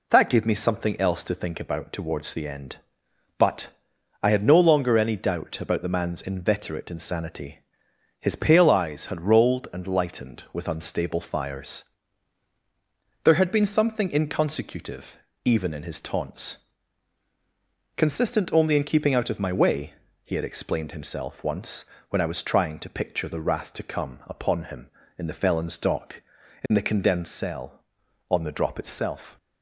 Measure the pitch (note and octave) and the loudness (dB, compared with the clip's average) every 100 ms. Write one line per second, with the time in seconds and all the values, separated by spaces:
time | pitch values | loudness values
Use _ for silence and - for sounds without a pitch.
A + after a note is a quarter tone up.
0 | _ B3 A3+ A#2+ A2 G#2 - G#2 A2+ - | _ 4 6 2 4 2 2 0 -4 0
1 | F#2 F2 - F2+ F2+ E2 E2+ D#2 D2 - | 0 2 -2 -4 -4 -6 -6 -6 -6 -8
2 | D#2+ D#2 - - D2+ C#2+ C2+ - _ _ | -4 -2 -2 -2 -6 -8 -12 -16 _ _
3 | _ _ _ _ G2+ - - _ _ _ | _ _ _ _ 2 2 -2 _ _ _
4 | _ _ G#2+ G#2+ G#2+ E3 E3+ D3 B2 A2+ | _ _ 2 4 6 6 8 4 4 2
5 | A2+ G#2+ G#2 F2 - - - F2 F2+ F2+ | 2 0 -2 -2 -6 -8 -2 -2 0 -2
6 | F2 F2 - F#2+ F2+ G2+ - D#2+ - E2+ | -2 -4 -6 -2 0 0 -2 -6 -8 -2
7 | - E2+ E2 - C#2+ - _ _ _ _ | 0 0 -6 -8 -12 -14 _ _ _ _
8 | _ _ G#2 - - E3 E3+ G2+ E2 D2 | _ _ -4 -2 4 6 6 4 0 -6
9 | - F2 F2+ A2 B2 B2+ - F#2 F2+ F#2 | -6 -4 4 4 4 0 -6 -8 -2 -2
10 | F2+ - C2 A#1+ - F2 E2+ E2 - - | -2 -6 -12 -14 -10 -6 -4 0 0 0
11 | E2+ E2 - D#2 C#2 C#2 - - - _ | -2 -4 -4 -6 -4 -6 -4 -4 -6 _
12 | _ _ _ _ _ _ _ _ _ _ | _ _ _ _ _ _ _ _ _ _
13 | _ _ - D3+ F#3 G#3+ G#3 - A3+ - | _ _ 2 4 2 2 4 4 0 -2
14 | G3 D3+ D3+ - D#3 - - - - C2+ | -2 0 -2 -2 0 -2 -4 -10 -10 -12
15 | - - _ _ B2 A2+ F2+ D2+ E2 D#2+ | -14 -20 _ _ 0 2 0 -6 -4 -4
16 | - F#2 C#2 - - - _ _ _ _ | -2 -4 -4 -2 -2 -2 _ _ _ _
17 | _ _ _ _ _ _ _ _ _ - | _ _ _ _ _ _ _ _ _ 0
18 | D#3 - - A3 F3+ D#3+ D#3+ D3 C#3+ D#3 | 2 4 2 0 2 2 2 0 2 0
19 | D3+ B2+ A#2+ A2 G2 F#2+ - C#2+ D2 _ | 2 0 0 -2 -2 2 0 0 -6 _
20 | _ _ - E2+ D2 - - E2+ D2 D#2 | _ _ -6 -4 0 -2 -2 -4 -4 -4
21 | D2+ D2+ C2 - D2+ D#2+ A2 - - - | -2 -2 -6 -6 -4 -4 -2 -2 -4 -20
22 | _ G2 E2 - - G#2+ E2+ D#2+ - - | _ -2 0 0 2 2 0 -6 -10 -6
23 | - - - E2 D#2+ D#2+ - - - - | -6 -6 -6 -4 -2 -2 -4 -10 -6 -6
24 | C#2+ B1 - - - F2 E2 C2 B1+ _ | -6 -10 -14 -6 -2 -2 -4 -12 -14 _
25 | _ - E2 - F#2+ E2 E2 - F#2+ C#2+ | _ -8 -8 0 0 0 -2 0 0 -2
26 | - - _ _ - - - G#2 - G#2+ | -6 -20 _ _ -20 -12 0 0 2 0
27 | G2 F2 E2+ - F#2+ C#2+ C2 _ _ _ | 2 2 2 2 0 -8 -12 _ _ _
28 | _ _ _ F2+ D#2+ C#2+ D#2+ - - - | _ _ _ -2 0 -2 -2 -2 0 0
29 | G#2+ C#2+ - - _ _ | 0 -6 -14 -20 _ _